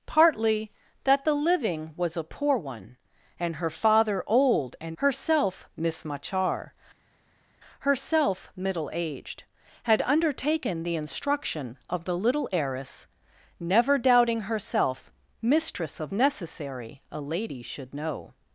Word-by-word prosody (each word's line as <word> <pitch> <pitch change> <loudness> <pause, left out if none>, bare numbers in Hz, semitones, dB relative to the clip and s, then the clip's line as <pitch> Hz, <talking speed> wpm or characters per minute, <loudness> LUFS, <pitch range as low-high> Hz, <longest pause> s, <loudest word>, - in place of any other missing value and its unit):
Partly 220 -9 +4 0.3
that 275 0 +4
the 305 -1 +3
living 225 - 0
was 175 -1 -2
a 165 - -1
poor 285 - 0
one, 125 - -10 0.4
and 170 -3 -2
her 165 0 -1
father 215 +3 +3
old 235 - +3
and 165 0 -7
herself, 280 - +1
Miss 160 0 -2
Machar, 185 +6 -2 1.1
herself 280 - +1
middle 185 -5 -3
aged, 160 -3 -5 0.4
had 220 -2 +4
undertaken 295 - +1
the 170 -1 -1
instruction 150 - -2
of 175 -1 -3
the 180 -1 -1
little 245 +10 +1
heiress, 135 -6 -3 0.5
never 230 +11 +4
doubting 240 -3 +5
herself 195 - -1 0.3
mistress 240 - +1
of 155 +3 -6
necessary 155 - -2
a - - -7
lady 150 - -4
should 130 +1 -8
know. 145 - -5
185 Hz, 120 wpm, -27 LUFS, 155-260 Hz, 1.1 s, doubting